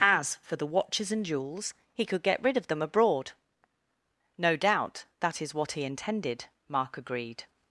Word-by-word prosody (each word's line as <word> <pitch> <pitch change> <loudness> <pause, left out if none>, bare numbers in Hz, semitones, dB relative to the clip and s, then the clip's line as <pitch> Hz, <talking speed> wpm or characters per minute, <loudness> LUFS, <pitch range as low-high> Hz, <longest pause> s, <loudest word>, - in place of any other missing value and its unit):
As 190 -8 +6
for 165 - -6
the 150 - -3
watches 190 +6 +1
and 220 0 0
jewels, 155 +3 -4 0.2
he 230 -3 -1
could 185 -4 -2
get 190 - +3
rid 260 +1 +3
of 245 - 0
them 155 -1 -2
abroad." 155 -3 +3 1.0
"No 170 -1 +4
doubt 205 +6 +2
that 165 -2 0
is 150 -1 -6
what 150 -1 -2
he 150 - -3
intended," 135 - -4 0.2
Mark 130 -3 -1
agreed. 120 -3 -6
160 Hz, 170 wpm, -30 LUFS, 140-200 Hz, 1.0 s, As